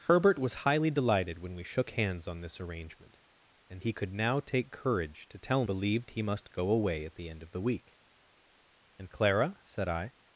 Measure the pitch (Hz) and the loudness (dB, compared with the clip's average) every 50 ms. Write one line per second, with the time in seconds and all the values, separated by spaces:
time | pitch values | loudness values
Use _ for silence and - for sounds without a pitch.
0 | - - 170 180 175 196 175 143 131 123 - - - 139 143 156 156 160 147 147 | 6 6 6 8 8 6 4 4 0 -2 -2 0 2 2 2 4 2 2 2 2
1 | 127 117 107 95 92 87 85 87 90 90 90 87 87 - - 131 123 - - 117 | 4 4 4 4 2 0 -6 -8 -8 -10 -8 -10 -10 -2 0 0 0 0 0 0
2 | 107 98 92 87 - - 85 85 85 82 - - 92 85 82 82 80 78 - - | 0 0 0 -4 -6 -8 -8 -8 -10 -10 -10 -10 -8 -8 -8 -8 -10 -12 -14 -18
3 | 73 73 - - _ _ _ _ _ _ _ _ _ _ 92 92 - 113 110 - | -20 -20 -20 -20 _ _ _ _ _ _ _ _ _ _ -14 -4 -4 -4 -2 -2
4 | 104 95 95 101 110 117 131 143 - - - 127 120 - - - - 135 117 92 | -6 -4 -2 0 0 2 2 0 -2 0 0 0 0 -2 -10 -4 0 0 2 2
5 | 82 78 78 - - _ - 98 - - 127 135 123 104 98 95 98 104 107 117 | 0 -4 -6 -16 -20 _ -18 -16 -4 0 0 2 2 0 0 0 2 2 2 0
6 | 120 - - 113 107 104 104 104 - - - 92 90 95 110 117 107 95 82 78 | -2 -4 -6 -4 -2 -2 -2 -4 -6 -8 -4 -2 2 2 2 4 2 0 0 -2
7 | 78 80 - - 87 82 80 80 80 - - 92 98 123 117 - - - - _ | -6 -8 -10 -10 -10 -10 -10 -12 -14 -8 -6 -2 -2 -2 -2 -2 -6 -16 -20 _
8 | _ _ _ _ _ _ _ _ _ _ _ _ _ _ _ _ _ _ _ - | _ _ _ _ _ _ _ _ _ _ _ _ _ _ _ _ _ _ _ -14
9 | 95 92 - - 110 101 98 104 127 170 196 - _ - - - 95 87 82 82 | -14 -14 0 4 4 4 6 4 2 0 -2 -10 _ -10 -4 -4 -2 -2 -2 -2
10 | 90 131 _ _ _ _ _ | -4 -6 _ _ _ _ _